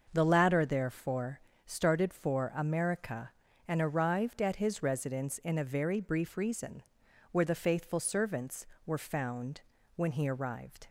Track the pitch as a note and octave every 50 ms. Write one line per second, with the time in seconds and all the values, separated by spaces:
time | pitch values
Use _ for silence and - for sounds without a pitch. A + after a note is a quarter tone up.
0 | _ - - E3 D#3+ D#3+ E3+ E3+ F3 F#3 F3+ E3+ D#3 C3+ C#3+ C3+ C3 B2 - -
1 | - C#3 C3 B2+ B2 B2+ C#3 - - _ _ _ _ - - - - E3 D#3+ D#3+
2 | F#3+ F#3 - - - D#3 C3+ C3+ C3 A#2+ - C#3 D3+ D3+ D#3+ E3 E3+ F3 F3 -
3 | - - A#2+ A2+ A#2 A#2+ _ _ _ _ _ _ _ - F3 E3 D#3+ D#3 D3 E3
4 | D#3+ E3 F3 F#3+ A3 A#3+ - - G#3+ G3 F#3 - G3+ G#3+ G#3 - - C#3 C3+ C3
5 | - C#3 C3 C3 C3+ C#3 - - - E3+ E3 D#3 C#3+ B2+ C3+ C#3+ D3 E3+ F#3+ A3
6 | F#3+ - D#3+ E3 E3+ - - F#3 G3 A3+ A#3 - - - - - - _ _ _
7 | _ _ _ - - _ - F3 E3+ D#3+ E3+ - - F3 E3+ E3+ - - - E3
8 | - - - G3 A3 G#3 F3+ B2 B2 C3 - - - - - _ - - D#3+ D3
9 | - - - D3+ C3 B2 B2 A#2+ A#2+ B2+ D3 - _ _ _ _ _ _ _ -
10 | E3+ E3 C3 D3+ D3 C3+ C3 B2+ C3+ B2+ A#2 A#2+ C3 B2+ - - - -